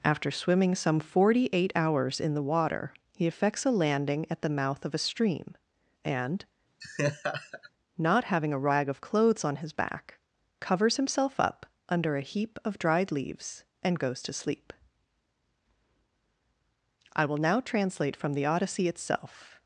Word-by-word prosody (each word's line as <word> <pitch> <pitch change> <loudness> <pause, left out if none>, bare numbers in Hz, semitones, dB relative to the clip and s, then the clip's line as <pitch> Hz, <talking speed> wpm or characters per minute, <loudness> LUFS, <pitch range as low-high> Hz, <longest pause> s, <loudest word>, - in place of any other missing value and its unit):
After 150 -1 +2
swimming 180 +5 +3
some 160 -4 +2
forty 195 +11 +4
eight 185 +1 +3
hours 145 -5 +2
in 160 -2 0
the 150 0 -1
water 155 0 0 0.2
he 170 - +1
effects 200 - 0
a 270 - +5
landing 145 - +1
at 165 -1 -5
the 165 - -1
mouth 140 -1 -2
of 160 -3 -4
a 155 - 0
stream, 215 -9 -1 0.5
and, 130 +10 -2 1.5
not 185 +9 +4
having 160 -6 0
a 135 - -1
rag 145 0 +2
of 135 - -5
clothes 220 -3 +3
on 145 -1 0
his 160 -1 -9
back, - - -6 0.4
covers 220 +5 +3
himself 275 0 0
up - - 0 0.2
under 165 -5 +1
a 140 -1 -5
heap 215 +8 -5
of 210 -3 -4
dried 165 +1 +2
leaves 135 -3 -6 0.2
and 175 -4 +1
goes 130 -1 -2
to - - -6
sleep. - - -5 2.4
I 155 - +3
will 150 0 -1
now 160 +10 +3
translate 190 - -1
from 150 -2 -3
the 140 0 -1
Odyssey 175 +3 +1
itself. 170 - -5
165 Hz, 155 wpm, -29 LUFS, 145-190 Hz, 2.4 s, a